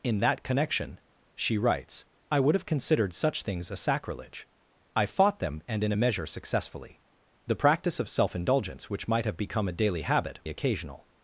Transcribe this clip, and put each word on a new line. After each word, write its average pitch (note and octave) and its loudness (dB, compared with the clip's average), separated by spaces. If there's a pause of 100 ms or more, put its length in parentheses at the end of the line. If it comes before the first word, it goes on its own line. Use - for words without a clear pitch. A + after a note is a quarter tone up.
"In A2 2
that C3 2
connection," - -2 (360)
she - 0
writes, G2 0 (260)
"I C#3+ 4
would C#3+ 4
have F#3 -2
considered B2+ 2
such - 0
things F2 -2
a G2+ -4
sacrilege. F2 -2 (480)
I G#2+ 4
fought G3 2
them D2+ -2
and G#2+ -2
in G#2 2
a G#2 0
measure G#2 0
successfully. - -4 (460)
The A2 0
practice C#3+ 2
of A2 -2
self - 2
indulgence G2 0
which G2+ -4
might A2+ 2
have G2 -2
become G#2 -2
a F2+ -2
daily F2+ 2
habit G#2+ -2
occasional. D#2+ -4 (160)